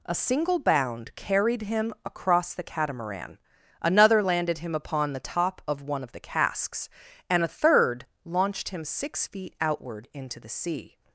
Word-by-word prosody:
A 175 - -3
single 320 - +1
bound 125 - +1
carried 210 +4 +1
him 220 +1 -2
across 175 -1 +1
the 180 - -6
Catamaran, 125 - -5 0.5
another 210 +5 +7
landed 175 -3 0
him 165 -1 -6
upon 150 -1 -1
the 135 - -6
top 175 +7 -1
of 145 -1 -2
one 140 -1 -4
of 120 - -12
the - - -12
casks, - - -1 0.4
and 175 -2 +3
a - - +2
third 125 - +4 0.2
launched 190 +3 -1
him 175 -4 -7
six 285 - -2
feet 190 -2 -9
outward 130 -7 -3
into 130 -4 -9
the 110 -2 -17
sea. 160 +4 -5
170 Hz, 160 wpm, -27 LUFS, 140-195 Hz, 0.5 s, another